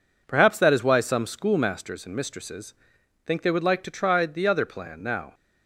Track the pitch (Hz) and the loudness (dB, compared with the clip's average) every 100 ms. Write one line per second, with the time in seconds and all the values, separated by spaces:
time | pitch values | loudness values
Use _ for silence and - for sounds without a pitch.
0 | _ _ - 131 214 - 165 135 127 127 | _ _ -2 4 4 6 4 4 4 2
1 | 117 123 110 - 208 190 110 90 - 92 | 2 -2 -2 -4 0 2 0 -2 -10 -12
2 | 92 104 135 92 - 92 - _ _ _ | -10 -8 -8 -12 -14 -14 -16 _ _ _
3 | _ _ - 160 180 170 175 185 180 - | _ _ -6 -4 -2 0 0 -2 -4 -4
4 | 196 180 165 160 196 180 120 - 85 80 | 0 2 0 -2 0 0 -2 -8 -14 -10
5 | 110 110 - _ _ _ | -6 -6 -8 _ _ _